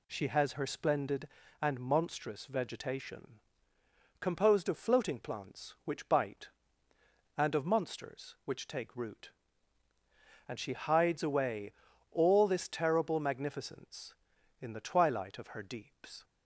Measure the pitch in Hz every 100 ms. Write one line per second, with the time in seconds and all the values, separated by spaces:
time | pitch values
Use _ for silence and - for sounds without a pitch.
0 | _ - 139 151 143 - 135 - 160 147
1 | 139 139 143 - - _ 151 127 123 151
2 | 170 - - 104 - 131 120 113 123 135
3 | - - - 110 _ _ _ _ _ _
4 | _ _ 185 175 214 208 170 160 - 247
5 | 196 127 - 110 95 - - - - 147
6 | - 147 104 - - _ _ _ _ _
7 | _ _ _ - 147 147 143 220 165 -
8 | - - - - - 131 - 147 113 123
9 | 113 - - _ _ _ _ _ _ _
10 | _ _ - - - 123 - 127 - 160
11 | 170 160 160 139 131 107 101 _ _ _
12 | _ - 170 202 208 180 - - 165 160
13 | 156 160 143 127 143 - - - - -
14 | - _ _ _ _ _ 123 110 - 185
15 | 165 113 95 - 110 110 98 120 - _
16 | - - _ _